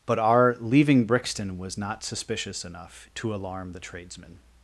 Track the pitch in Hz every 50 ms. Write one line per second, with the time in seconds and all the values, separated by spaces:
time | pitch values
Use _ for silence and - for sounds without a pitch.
0 | _ - 113 110 110 110 120 123 123 123 120 117 117 110 127 147 151 147 143 127
1 | 117 104 117 123 - - - - 104 98 92 90 92 95 - 104 101 101 110 -
2 | - - 113 - - - 110 101 - 98 95 - - 87 85 87 87 87 - -
3 | - _ _ - - 113 107 98 95 92 92 95 92 92 85 90 - - - 87
4 | 87 87 - 90 - - 87 - _ _ _ _